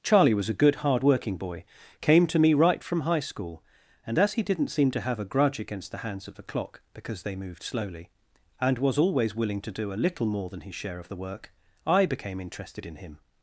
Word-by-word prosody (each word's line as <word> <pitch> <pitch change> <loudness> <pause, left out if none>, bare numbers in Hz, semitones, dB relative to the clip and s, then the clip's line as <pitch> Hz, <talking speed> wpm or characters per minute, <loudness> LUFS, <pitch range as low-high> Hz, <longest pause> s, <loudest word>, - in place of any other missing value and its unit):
Charlie 195 - +7
was 100 0 -1
a 110 - -1
good, 145 +6 +6
hard 140 -4 +1
working 130 -8 +3
boy, 90 -2 -8 0.4
came 170 +3 +7
to 165 - +1
me 155 -1 +7
right 165 +4 +4
from 175 -1 -2
high 165 +1 +1
school, 85 - -8 0.4
and 115 - -4
as 200 +3 +4
he 225 - +1
didn't 195 -5 -1
seem 140 -3 +3
to - - -2
have 125 -3 -3
a 105 - -4
grudge 140 +6 +2
against 105 -3 -8
the - - -9
hands 100 -3 -7
of - - -15
the - - -16
clock - - -7
because 100 -6 -9
they 100 -2 -5
moved 95 -2 -10
slowly, 95 -8 -6 0.5
and 130 -1 +2
was 135 0 +1
always 135 - +2
willing 105 -3 -2
to 105 0 -8
do 100 0 -5
a 105 - -3
little 175 -10 0
more 100 -3 -3
than 95 -1 -11
his 95 -3 -13
share 90 -3 -7
of 85 - -16
the 100 - -9
work, 95 +3 -10 0.3
I 185 +4 +5
became 100 - -6
interested 90 -2 -10
in 80 -2 -12
him. 80 -4 -15
115 Hz, 235 wpm, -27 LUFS, 95-150 Hz, 0.5 s, Charlie